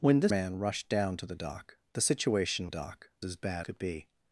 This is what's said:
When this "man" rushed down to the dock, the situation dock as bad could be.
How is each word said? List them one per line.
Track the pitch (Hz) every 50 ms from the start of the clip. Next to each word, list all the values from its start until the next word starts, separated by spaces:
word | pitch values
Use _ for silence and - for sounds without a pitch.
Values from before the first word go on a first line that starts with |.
When | - 139 143 143
this | 185
"man" | 208 104 95 92 92 92
rushed | 95 104 104 - - - _
down | 107 104 101 95 92
to | 85 -
the | 87 90
dock, | 82 85 76 - - - - - _ _ _ _
the | 120
situation | - - 151 - - 135 110 101 92 - - - 92
dock | 87 - 82 73 73 - _ - _ _ _ -
as | 92 87
bad | - - 98 90 87
could | 85 - 98
be. | - 98 92 82 78 - _ _ _ _ _